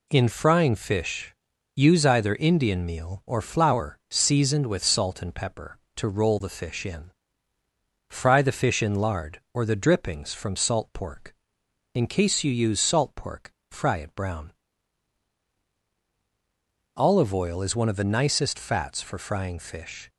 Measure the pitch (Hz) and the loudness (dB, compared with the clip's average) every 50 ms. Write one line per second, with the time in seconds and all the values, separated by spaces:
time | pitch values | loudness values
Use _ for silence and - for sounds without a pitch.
0 | _ _ - 135 123 113 - - - 156 165 175 170 135 110 - - - 107 90 | _ _ 4 4 4 4 2 2 4 4 4 6 4 2 2 0 -2 -2 -2 -2
1 | - - - - - - _ _ _ _ _ _ _ _ _ 135 135 151 180 170 | -2 -4 -8 -10 -12 -14 _ _ _ _ _ _ _ _ _ 4 6 6 6 6
2 | 147 139 123 120 104 104 101 - 151 156 180 165 135 107 95 90 87 85 82 80 | 6 4 4 4 2 0 0 2 2 2 4 4 2 2 2 0 -2 -4 -6 -6
3 | 82 85 98 - _ - 123 110 - - - 160 165 143 123 120 78 76 - _ | -8 -10 -10 -12 _ -4 -4 -4 -4 -2 0 2 2 4 2 0 -2 -6 -12 _
4 | _ _ - - - - 147 143 143 127 147 147 143 113 98 92 - - - - | _ _ -2 0 2 2 2 2 2 2 0 -2 -2 -2 -4 -2 0 0 0 0
5 | 101 92 92 - 92 87 - - 95 92 - - 76 80 - _ _ _ _ - | 0 -2 -4 -8 -10 -10 -8 -8 -10 -8 -10 -12 -16 -16 -18 _ _ _ _ -4
6 | - 110 95 104 107 110 107 101 95 90 - - 87 80 - - - 101 85 78 | -4 -2 0 2 2 2 2 2 -2 -6 -8 -8 -10 -8 -8 -8 -8 -8 -10 -10
7 | 80 90 _ _ _ _ _ _ _ _ _ _ _ _ _ _ _ _ _ _ | -14 -18 _ _ _ _ _ _ _ _ _ _ _ _ _ _ _ _ _ _
8 | _ _ - - - 127 127 143 139 131 - - - 123 113 - 117 107 104 98 | _ _ -14 0 4 6 6 6 4 2 0 0 0 0 2 0 0 0 2 2
9 | 104 110 101 87 78 78 - - _ _ _ 120 117 107 110 101 - 151 175 - | 0 0 -2 -2 -6 -8 -14 -18 _ _ _ -4 0 0 -2 2 4 4 4 4
10 | - 98 85 76 73 - - - - 104 95 - - - 117 110 - _ _ - | 0 -8 -8 -8 -10 -12 -12 -8 -6 -6 -4 -2 -2 0 0 -2 -2 _ _ -10
11 | 98 - - - - - _ _ _ _ _ _ _ _ _ _ _ _ _ 123 | -10 -10 -10 -14 -18 -20 _ _ _ _ _ _ _ _ _ _ _ _ _ -2
12 | 120 - - - 208 196 - - - 143 123 120 117 110 104 - - - - 160 | -2 0 2 2 2 2 2 0 0 0 0 2 2 2 2 0 0 2 2 2
13 | 135 - _ - - - - - _ - _ _ _ _ - - - 143 107 82 | 2 0 _ -12 -12 -12 -12 -12 _ -20 _ _ _ _ -10 -2 -2 -2 0 -2
14 | 73 - _ - 98 95 87 78 73 82 _ _ _ _ _ _ _ _ _ _ | -6 -10 _ -6 -6 -4 -6 -8 -10 -14 _ _ _ _ _ _ _ _ _ _
15 | _ _ _ _ _ _ _ _ _ _ _ _ _ _ _ _ _ _ _ _ | _ _ _ _ _ _ _ _ _ _ _ _ _ _ _ _ _ _ _ _
16 | _ _ _ _ _ _ _ _ _ _ _ _ _ _ _ _ _ _ _ - | _ _ _ _ _ _ _ _ _ _ _ _ _ _ _ _ _ _ _ 0
17 | 127 170 202 196 143 101 98 92 90 85 85 90 98 92 - 117 117 113 98 98 | 2 4 4 4 4 2 0 -2 -2 -2 -4 -4 -4 -2 0 0 0 0 0 0
18 | 101 98 104 117 139 147 - - 151 - - - - - 120 95 - - - - | 0 0 2 2 2 0 0 0 -2 -2 -4 -8 -6 -2 -2 -2 -2 -4 -8 -12
19 | - - - 92 - - 104 98 95 90 87 85 - - - 80 85 - - - | -10 -10 -12 -12 -8 -6 -4 -4 -4 -6 -6 -10 -10 -12 -14 -14 -12 -14 -16 -18
20 | - - _ | -18 -20 _